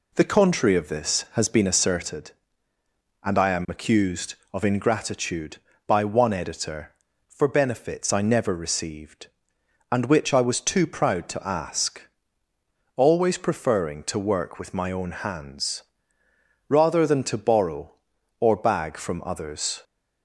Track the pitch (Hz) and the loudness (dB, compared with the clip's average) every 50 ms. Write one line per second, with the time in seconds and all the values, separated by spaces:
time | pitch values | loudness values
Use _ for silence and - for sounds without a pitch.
0 | _ _ _ - 170 - - 214 196 185 170 - - 104 95 87 82 - 78 76 | _ _ _ 0 0 4 6 6 6 6 4 2 2 2 2 2 0 -2 -8 -6
1 | 76 - - - - - - 120 107 - - 117 101 92 90 - - 98 90 87 | -4 -4 -4 -4 -4 -4 -2 -2 -2 2 2 2 2 4 0 0 0 0 0 -2
2 | 85 - - 76 - - _ _ _ _ _ _ _ _ _ _ _ _ _ _ | -4 -8 -12 -12 -14 -16 _ _ _ _ _ _ _ _ _ _ _ _ _ _
3 | _ _ _ _ - 98 101 98 95 95 92 87 87 - 87 - - - 113 107 | _ _ _ _ -4 0 2 2 2 2 0 -2 -4 -6 -10 -8 0 2 4 4
4 | 101 92 90 85 - - - _ _ _ - 95 107 104 101 101 - 120 110 104 | 4 2 -2 -6 -10 -10 -12 _ _ _ -6 -2 0 0 0 2 2 0 0 0
5 | - - 104 - - - 90 85 78 76 - - _ _ _ _ _ - 107 104 | -2 -8 -8 -6 -6 -6 -6 -6 -8 -10 -14 -20 _ _ _ _ _ 2 2 2
6 | 104 104 104 120 123 113 101 92 85 85 80 - - - 78 76 76 - _ _ | 2 2 2 4 4 4 2 -2 -4 -6 -8 -8 -8 -8 -8 -10 -12 -16 _ _
7 | _ _ _ _ _ _ - - 151 135 - 147 139 127 113 - - - - - | _ _ _ _ _ _ -2 0 0 2 4 2 2 2 -2 -6 -8 -10 -10 -6
8 | - - 107 101 101 107 117 113 107 107 92 85 82 - - - 87 80 78 76 | -4 -2 0 0 2 2 2 2 2 0 -4 -4 -4 -4 -4 -4 -6 -8 -10 -12
9 | 78 - - _ - _ _ _ _ _ _ _ _ _ _ _ _ _ 120 123 | -14 -18 -20 _ -20 _ _ _ _ _ _ _ _ _ _ _ _ _ -2 -2
10 | 120 120 151 143 - - - 127 123 120 117 - - - - 196 165 151 - - | 2 4 4 4 4 4 2 4 4 4 0 0 -2 0 2 2 0 0 0 0
11 | 151 131 98 87 82 - - - - 95 95 85 73 - - - - - _ - | 0 0 0 -2 -4 -8 -10 -8 -6 -4 -4 -4 -6 -6 -6 -4 -4 -4 _ -12
12 | - _ _ _ _ _ _ _ _ _ _ _ _ _ _ _ _ _ _ - | -20 _ _ _ _ _ _ _ _ _ _ _ _ _ _ _ _ _ _ 4
13 | 127 151 165 175 180 180 180 - - - 165 - - 131 113 98 85 76 73 76 | 4 4 6 4 2 -2 -2 -2 -4 -4 -4 -2 0 2 2 2 0 -2 -6 -8
14 | 73 - - 107 98 104 101 90 82 - - - 90 - - 95 92 92 92 92 | -8 -6 -4 -2 0 0 0 0 -2 -6 -8 -14 -12 -8 -6 -4 -4 -4 -4 -4
15 | 92 87 85 - - 110 92 80 71 69 67 71 - - - - _ _ _ _ | -6 -6 -8 -8 -8 -8 -8 -8 -12 -16 -10 -8 -6 -6 -6 -10 _ _ _ _
16 | _ _ _ _ _ _ _ _ _ _ _ _ _ _ 135 151 160 165 156 170 | _ _ _ _ _ _ _ _ _ _ _ _ _ _ 4 4 4 4 4 2
17 | 160 147 147 135 123 - - 110 - - 113 110 95 82 76 73 80 - _ _ | 4 4 4 2 2 -2 -4 0 2 4 4 4 4 2 -2 -8 -12 -14 _ _
18 | _ _ _ _ _ _ _ _ 120 113 107 95 - 117 101 87 80 78 76 - | _ _ _ _ _ _ _ _ 4 4 4 4 2 2 2 2 -2 -6 -8 -10
19 | - - 90 87 - 90 90 85 82 76 73 73 - - - - - _ _ _ | -6 -6 -6 -6 -6 -8 -8 -8 -8 -10 -8 -8 -6 -8 -8 -8 -14 _ _ _
20 | _ _ _ _ | _ _ _ _